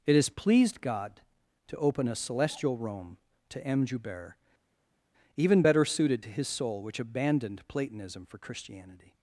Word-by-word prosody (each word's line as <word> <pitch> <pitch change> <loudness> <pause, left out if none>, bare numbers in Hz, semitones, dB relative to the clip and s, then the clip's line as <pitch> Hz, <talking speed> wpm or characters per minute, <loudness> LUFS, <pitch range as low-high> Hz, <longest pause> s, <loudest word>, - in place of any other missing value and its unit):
It 145 - +6
has 145 -2 +6
pleased 230 +2 +3
God 105 -5 -6 0.5
to - - -11
open 140 -3 0
a 115 - -4
celestial 135 +3 -2
Rome 100 -6 -10 0.3
to - - -12
M. 135 0 +1
Joubert, 110 -9 -9 1.0
even 180 +5 +5
better 155 -2 +6
suited 150 -7 +1
to 110 - -15
his 135 +5 -5
soul, 105 -4 -4
which 110 +4 -9
abandoned 125 -3 -2
Platonism 105 -9 -8
for - - -18
Christianity. 95 -1 -15
125 Hz, 150 wpm, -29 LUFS, 100-145 Hz, 1.0 s, It